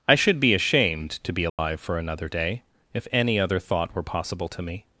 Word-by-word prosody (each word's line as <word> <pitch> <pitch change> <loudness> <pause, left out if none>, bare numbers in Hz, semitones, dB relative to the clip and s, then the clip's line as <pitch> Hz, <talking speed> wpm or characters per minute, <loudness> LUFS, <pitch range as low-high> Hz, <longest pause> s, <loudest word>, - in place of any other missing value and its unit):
I 135 - +10
should 160 +3 +4
be 130 -5 +6
ashamed 90 - +3
to - - -4
be 90 0 -1
alive 80 -1 -3
for 85 - -4
another 80 -1 -6
day, 85 +9 -3 0.3
if 120 - -6
any 120 -3 +3
other 95 -1 +1
thought 85 -2 -3
were - - -3
possible 85 -2 -5
to 90 - -10
me." 90 +4 -9
90 Hz, 215 wpm, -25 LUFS, 85-115 Hz, 0.3 s, I